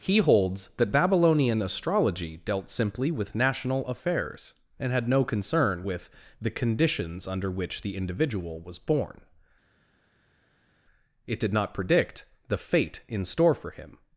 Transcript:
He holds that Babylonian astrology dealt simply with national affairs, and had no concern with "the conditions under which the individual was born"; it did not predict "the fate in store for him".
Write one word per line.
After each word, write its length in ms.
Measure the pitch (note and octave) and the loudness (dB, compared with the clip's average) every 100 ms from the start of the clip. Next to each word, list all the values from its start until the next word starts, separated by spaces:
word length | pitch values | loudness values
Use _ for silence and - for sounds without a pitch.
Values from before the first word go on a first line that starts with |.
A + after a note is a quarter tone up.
He 160 | - G#3 | 2 4
holds 520 | D3+ A2 F#2+ F#2+ - - | 6 6 4 -2 -8 -2
that 180 | A2 | 2
Babylonian 680 | C#3 F3+ F#3 E3+ D#3 B2+ A2 | 2 2 4 4 4 4 2
astrology 760 | F#2+ - - G3+ B2+ F2+ E2 D#2+ | 0 -2 0 2 2 0 -8 -8
dealt 340 | - G2 F#2+ | -4 -4 -2
simply 400 | - G#2+ A#2+ C#3+ | 0 0 0 -2
with 240 | C#3+ G2+ | -2 -4
national 500 | A2 C3 C3 B2+ C3+ B2+ | 0 0 0 -2 -2 -2
affairs, 680 | B2 F3 D#3 D#2 - - _ _ _ | -4 -2 -2 -4 -8 -16 _ _ _
and 140 | C3 | -2
had 160 | B2+ A#2 | -2 2
no 160 | C3+ | 2
concern 640 | C3+ G#2+ - E3 A#2 F2 | 2 0 0 2 2 0
with 260 | F#2+ F2+ - - - _ | -4 -6 -8 -20 -20 _
"the 100 | A2+ | -6
conditions 800 | - A#2 A2+ D#3 - E2+ E2+ F#2 | -2 -2 2 2 0 -4 -6 -6
under 200 | F#2+ F#2+ | -4 -2
which 320 | F#2 F2+ - | -4 -4 -4
the 140 | G2+ | -6
individual 640 | F#2+ F#2 F#2 D3+ G#2+ E2+ E2 | -4 -4 -2 -2 -2 -6 -10
was 180 | F2 F2 | -12 -10
born"; 440 | - C#3+ E2+ - - _ _ _ _ _ _ _ _ _ _ _ _ _ _ _ _ _ _ _ | 0 0 0 -10 -20 _ _ _ _ _ _ _ _ _ _ _ _ _ _ _ _ _ _ _
it 140 | - A#2 | -8 -2
did 140 | G#2+ | 0
not 200 | G#2+ G2+ | 0 0
predict 520 | - F#2+ E3 - - - _ _ | -4 2 2 2 -8 -16 _ _
"the 80 | G2+ | -4
fate 460 | - F3 F2 - - | 0 0 0 -8 -8
in 160 | G#2+ | -4
store 320 | F#2 - E3 | -2 2 2
for 160 | C#3 F2 | 2 -6
him". 280 | - D2+ - _ | -14 -18 -20 _